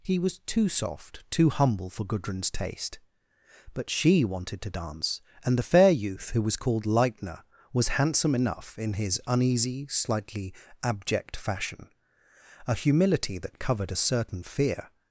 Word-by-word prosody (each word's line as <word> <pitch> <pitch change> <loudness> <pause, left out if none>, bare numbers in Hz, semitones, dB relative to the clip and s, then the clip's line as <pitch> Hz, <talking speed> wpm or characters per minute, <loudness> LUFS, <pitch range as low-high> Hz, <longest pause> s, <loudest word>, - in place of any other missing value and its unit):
He 190 -2 -1
was 180 0 -1
too 220 -2 0
soft, 175 - 0
too 165 -1 +4
humble 115 -10 0
for 105 +4 -7
Gudrun's 95 -2 0
taste. - - -6 0.7
But - - -8
she 165 -3 +4
wanted 95 -1 -7
to 105 - -8
dance, 80 -3 -5 0.2
and 125 0 +2
the 125 - 0
fair 185 +7 +7
youth, 100 - -4
who 115 - 0
was 110 0 0
called 115 -4 -2
Leitner, 115 +2 -1 0.3
was 120 -2 +5
handsome 150 0 +3
enough 125 -2 -4
in 110 -1 -5
his 105 +1 0
uneasy, 125 +2 +1
slightly 105 -6 0 0.3
abject 105 -6 -3
fashion, - - -6 0.8
a 125 - 0
humility 145 - +1
that 90 - -13
covered 100 -8 -3
a 95 - +4
certain 115 -7 +2
fear. 140 +8 -3
120 Hz, 150 wpm, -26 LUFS, 100-140 Hz, 0.8 s, fair